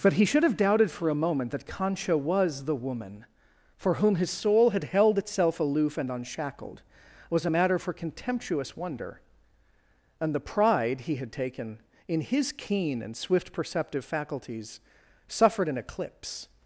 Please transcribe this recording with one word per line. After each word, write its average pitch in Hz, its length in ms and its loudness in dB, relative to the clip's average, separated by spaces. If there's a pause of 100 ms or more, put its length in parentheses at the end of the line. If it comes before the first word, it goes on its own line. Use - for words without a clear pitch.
But 196 120 6
he 208 120 6
should 294 180 2
have 277 140 2
doubted 202 320 4
for 165 200 -2
a 147 60 0
moment 147 360 0
that 139 160 -6
Concha 190 500 -2
was 151 480 0
the 151 100 0
woman 117 500 -6 (500)
for 180 200 2
whom 196 200 4
his 170 140 0
soul 214 420 4
had 185 140 -2
held 202 320 4
itself 170 420 0
aloof 151 380 2
and 131 140 -4
unshackled 123 720 -8 (480)
was 165 160 2
a 170 40 2
matter 175 300 4
for 175 140 -4
contemptuous 170 840 -4
wonder, 131 440 -8 (1000)
and 156 140 -2
the 143 60 -2
pride 135 600 2
he 151 140 -4
had 120 160 -8
taken 127 480 -8 (280)
in 160 120 0
his 269 320 -2
keen 160 500 -4
and 110 140 -10
swift - 360 0
perceptive 151 520 -4
faculties 127 760 -8 (480)
suffered 202 400 4
an 139 80 -4
eclipse. - 720 -10 (160)